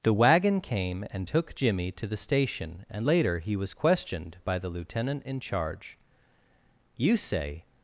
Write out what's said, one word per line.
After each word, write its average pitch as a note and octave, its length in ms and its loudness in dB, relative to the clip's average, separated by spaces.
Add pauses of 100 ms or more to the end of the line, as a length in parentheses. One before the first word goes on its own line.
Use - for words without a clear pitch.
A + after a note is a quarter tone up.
The A2+ 100 4
wagon F3 480 6
came F#2 500 -2
and F#2+ 180 -4
took - 300 -2
Jimmy F#2 360 2
to - 140 -6
the G#2 100 -4
station, F#2+ 720 -2
and A2 200 -2
later C3 320 4
he G2+ 180 -2
was G2 160 -2
questioned F2+ 720 0
by F#2 160 -2
the F#2 100 -4
lieutenant A#2 560 -4
in C3+ 140 -6
charge. - 600 -6 (1000)
"You F#3 200 2
say D2+ 480 -4 (200)